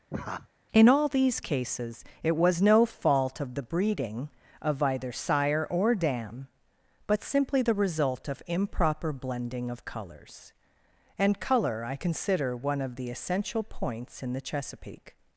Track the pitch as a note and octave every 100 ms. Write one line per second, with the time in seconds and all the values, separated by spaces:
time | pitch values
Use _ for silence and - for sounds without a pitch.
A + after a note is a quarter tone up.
0 | _ D3+ - F2+ - _ _ A3 A3+ C#4+
1 | D4+ C4 C4 - - C3+ B2 - A#2+ A#2
2 | - - E3 D#3 F3 E3+ G#3 G#3+ A#3 -
3 | D#3+ C#3 C3 - C3+ B2 B2 E3+ G#3+ F3
4 | A2+ A2 C#3+ _ _ - D3+ C#3 C#3+ C3
5 | B2+ - - D3 C#3+ D3+ D#3+ F3 G#3+ A3
6 | D#3+ B2 A2 B2 C3+ _ _ _ _ _
7 | - G#3 - C#4 C4+ C4+ A#3+ G3+ G3 D#3
8 | C#3 B2+ - C#3 - F3 G3+ - E3 D3+
9 | D#3+ C3+ C3 B2 A#2+ B2 B2 A#2+ - A#2
10 | F#2 D2+ - - - _ _ _ _ _
11 | _ - G3 G3+ - B3+ D3+ A2 A#2 C#3
12 | F3 D#3+ - F3+ C3 B2 C#3 C#3+ C3+ B2
13 | B2 A#2+ - F#3 G3+ A3+ A3 - D#3 A2+
14 | B2 - B2+ B2+ - D3 - - G#2 F2+
15 | - _ _